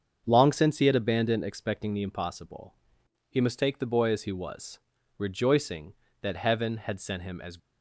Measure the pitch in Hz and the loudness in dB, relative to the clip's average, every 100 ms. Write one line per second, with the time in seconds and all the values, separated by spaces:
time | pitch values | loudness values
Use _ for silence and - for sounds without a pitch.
0 | _ _ - 117 143 - 156 147 139 131 | _ _ 4 8 8 6 2 4 4 4
1 | 110 117 117 113 95 - - 104 107 104 | 2 0 2 0 -4 -6 -6 -4 -4 -4
2 | 98 98 87 - 80 - - _ _ _ | -4 -4 -6 -8 -16 -18 -18 _ _ _
3 | _ _ _ 131 123 - 139 139 120 117 | _ _ _ 0 0 0 -4 -2 -2 2
4 | 113 107 - 92 85 - - - _ _ | 2 0 -4 -6 -8 -10 -16 -20 _ _
5 | _ _ 101 92 123 143 - 80 76 - | _ _ -8 0 2 2 0 -10 -12 -20
6 | _ _ 101 90 113 113 113 113 - 101 | _ _ -8 -2 0 0 -2 -4 -6 -8
7 | - 92 87 90 87 90 _ _ | -8 -8 -8 -10 -12 -16 _ _